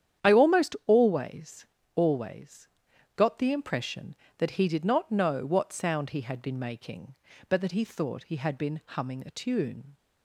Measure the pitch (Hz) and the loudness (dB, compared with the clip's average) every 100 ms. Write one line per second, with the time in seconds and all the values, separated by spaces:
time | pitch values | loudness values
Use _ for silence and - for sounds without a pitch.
0 | _ _ 202 208 320 359 302 - - 220 | _ _ 6 8 8 6 2 -4 4 6
1 | 233 160 120 151 156 - - _ _ - | 6 2 -6 -12 -18 -20 -20 _ _ 2
2 | 170 135 104 90 - - _ _ _ _ | 2 2 -4 -12 -20 -20 _ _ _ _
3 | _ - 226 226 254 285 - 127 - - | _ 2 2 2 -2 -2 -4 -6 -6 -10
4 | 123 - _ _ 165 - 185 160 175 277 | -14 -18 _ _ -4 0 0 2 0 0
5 | - 208 175 135 135 185 - - 175 156 | 0 0 0 -2 0 0 0 -4 -2 -2
6 | 143 151 120 127 131 131 123 117 - - | -4 -8 -8 -8 -8 -6 -8 -10 -12 -14
7 | 120 - _ - - 185 185 185 220 - | -16 -20 _ -20 -2 -2 0 -4 -6 -4
8 | 147 120 - 156 156 135 147 156 _ - | -6 -6 -10 -6 -4 -4 -6 -6 _ -8
9 | 127 131 143 - - 247 131 - 131 _ | -6 -8 -12 -10 -4 -2 -4 -8 -18 _
10 | _ _ | _ _